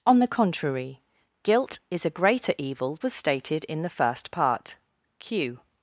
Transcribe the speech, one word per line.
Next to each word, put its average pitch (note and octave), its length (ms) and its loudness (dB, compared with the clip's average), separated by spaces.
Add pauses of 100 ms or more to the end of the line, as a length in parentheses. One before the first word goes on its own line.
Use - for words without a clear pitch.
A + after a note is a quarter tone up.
On B3 140 8
the B3 100 6
contrary, C#3 760 -2 (400)
Guilt A#3 340 2 (140)
is F3 160 -4
a D3+ 80 -4
greater G3 420 2
evil C3+ 440 -4
was B3+ 100 -2
stated D3+ 520 -2
in D#3 180 -6
the F3 80 -6
First B2 400 -2
Part C3+ 460 -2 (420)
(Q. B2+ 420 -6 (220)